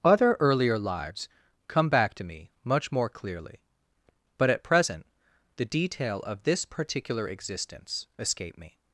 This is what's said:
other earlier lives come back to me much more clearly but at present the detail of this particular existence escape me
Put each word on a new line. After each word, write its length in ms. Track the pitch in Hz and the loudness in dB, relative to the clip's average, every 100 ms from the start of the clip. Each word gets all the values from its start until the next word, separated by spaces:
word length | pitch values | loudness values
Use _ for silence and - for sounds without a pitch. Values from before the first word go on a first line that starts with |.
other 320 | 165 202 240 - | 6 6 6 4
earlier 400 | 143 131 123 110 | 2 4 2 0
lives 500 | 101 87 76 - - _ _ _ - | -2 -6 -8 -10 -14 _ _ _ -2
come 220 | 165 160 | 0 4
back 260 | 135 107 | 4 2
to 80 | - | -2
me 260 | 90 78 82 _ | -14 -12 -18 _
much 260 | 123 139 - | -2 -2 0
more 180 | 135 117 | -2 -2
clearly 520 | - 98 87 80 - _ _ _ _ _ _ _ - | -6 -10 -10 -12 -18 _ _ _ _ _ _ _ 0
but 120 | 131 | 2
at 120 | 123 | 2
present 440 | - 170 170 80 - _ _ _ _ - | 4 4 4 -4 -14 _ _ _ _ -6
the 100 | 113 | -2
detail 540 | 156 180 - 123 98 | 0 -2 -2 -4 -4
of 240 | - 107 | -6 -4
this 200 | - 180 | 0 0
particular 640 | - - 156 143 - 117 104 | -4 -6 -6 -6 -4 -4 -4
existence 800 | 92 - 95 - 71 - - - - | -8 -8 -8 -8 -12 -10 -10 -10 -6
escape 380 | - - 85 - | -4 -4 -8 -12
me 220 | 80 _ _ | -20 _ _